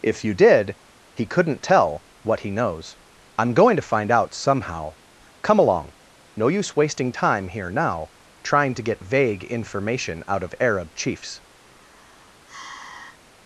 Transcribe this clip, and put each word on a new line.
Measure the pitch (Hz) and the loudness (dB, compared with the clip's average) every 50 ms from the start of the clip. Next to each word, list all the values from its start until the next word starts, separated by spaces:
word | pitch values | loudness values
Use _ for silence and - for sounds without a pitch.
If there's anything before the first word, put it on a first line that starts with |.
| - | 0
"If | 113 101 - - | -2 -2 0 -4
you | 107 101 | -4 4
did, | 92 190 233 185 120 101 95 95 _ _ _ _ _ _ _ _ | 6 8 8 8 6 4 0 -8 _ _ _ _ _ _ _ _
he | - 113 | -6 -6
couldn't | - - 175 175 160 127 - | -2 0 0 0 0 -2 -4
tell | - - 185 180 110 80 76 78 - _ _ _ _ | 0 4 4 4 4 2 -2 -8 -14 _ _ _ _
what | 107 110 - | -2 -2 -2
he | - 104 | -2 -6
knows." | 98 107 123 104 82 80 80 - - _ _ _ _ _ _ _ _ | -2 -2 -2 -2 -4 -6 -12 -18 -20 _ _ _ _ _ _ _ _
"I'm | - 113 120 113 | -2 -2 2 4
going | 139 196 247 214 | 6 6 6 4
to | - - | 2 0
find | - 117 107 107 104 | 0 -2 -2 2 2
out | 120 117 95 82 - | 2 2 2 0 -6
somehow. | - - 139 139 131 101 - 85 80 78 78 - - - _ _ _ - - _ - | -2 0 0 0 0 -2 -6 -10 -10 -10 -12 -14 -16 -20 _ _ _ -20 -20 _ -6
Come | - - 214 208 | 0 4 4 6
along, | 170 117 92 82 71 71 - _ _ _ _ _ _ - _ | 6 6 4 2 -2 -8 -18 _ _ _ _ _ _ -14 _
no | 104 110 131 | 0 0 2
use | 175 208 190 - - | 2 0 -2 -2 0
wasting | 147 151 147 - - 131 127 | 0 0 0 0 -4 -4 -4
time | 117 - 180 165 123 104 95 | -2 0 0 0 0 0 -4
here | 90 87 110 95 90 | -6 -8 -8 -8 -4
now, | 95 139 165 135 90 82 78 - _ _ - _ _ _ | -4 -2 -2 -2 -2 -6 -8 -10 _ _ -20 _ _ _
trying | - - - 143 143 135 123 | -4 0 2 2 2 0 -2
to | - | -4
get | 110 113 104 - 98 | -4 -4 -4 -4 -4
vague | 95 117 135 139 117 104 95 - | -2 2 2 2 2 0 -4 -6
information | - 120 117 107 - - 101 98 107 123 127 - - 82 82 - | -8 -6 -8 -6 -6 -8 -6 -4 -4 -4 -6 -6 -8 -8 -10 -6
out | - 98 98 | -6 -4 -4
of | 90 87 - - | -4 -8 -4 -2
Arab | 127 120 104 95 87 80 - | 0 0 0 -2 -4 -8 -12
chiefs. | - - 135 98 - - - - - - - - _ _ - - - - - - - - - - - - - _ - - - - 1077 1077 - - - - - - - - - - - _ _ - _ _ | -6 -6 -6 -6 -6 -12 -16 -18 -18 -20 -20 -20 _ _ -20 -20 -20 -20 -20 -20 -20 -20 -20 -20 -20 -20 -20 _ -20 -20 -20 -20 -18 -18 -16 -18 -18 -18 -18 -18 -18 -20 -20 -20 -20 _ _ -20 _ _